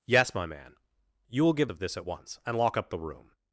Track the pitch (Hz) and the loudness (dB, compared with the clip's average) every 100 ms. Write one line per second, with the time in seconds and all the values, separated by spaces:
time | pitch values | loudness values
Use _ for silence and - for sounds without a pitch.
0 | - 123 123 101 85 73 67 - _ _ | 4 4 4 -2 -4 -8 -16 -20 _ _
1 | _ _ _ 120 165 151 131 87 92 - | _ _ _ 2 2 4 -2 -2 -6 -6
2 | 87 82 - - - 117 117 113 - 87 | -8 -10 -12 -12 -4 0 2 0 -6 -8
3 | 80 65 57 _ _ | -8 -12 -20 _ _